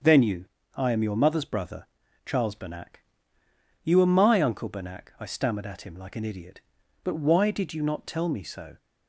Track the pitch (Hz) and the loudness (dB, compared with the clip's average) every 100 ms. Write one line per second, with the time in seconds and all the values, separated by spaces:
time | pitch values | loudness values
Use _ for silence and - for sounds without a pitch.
0 | 147 151 113 90 92 _ _ - 127 113 | 8 8 6 0 -8 _ _ -4 -2 0
1 | 107 104 147 156 139 107 90 82 - _ | 0 2 2 0 -4 -6 -6 -10 -16 _
2 | _ _ - 127 110 - 90 85 85 _ | _ _ -4 -2 -2 -4 -10 -12 -14 _
3 | _ _ _ _ _ _ _ _ 156 175 | _ _ _ _ _ _ _ _ 2 4
4 | 180 185 208 214 139 107 113 104 90 92 | 6 4 4 4 2 -2 -8 -8 -8 -12
5 | - _ 107 - 127 104 98 - 98 87 | -16 _ -12 -4 -2 -2 -8 -12 -14 -14
6 | 95 117 110 95 85 - _ _ _ _ | -12 -8 -8 -8 -14 -20 _ _ _ _
7 | - 180 147 170 208 208 170 160 151 151 | -8 -2 2 2 2 -2 -6 -4 -4 -4
8 | - 160 170 117 82 - 80 71 _ _ | -6 -4 -2 -4 -8 -14 -16 -18 _ _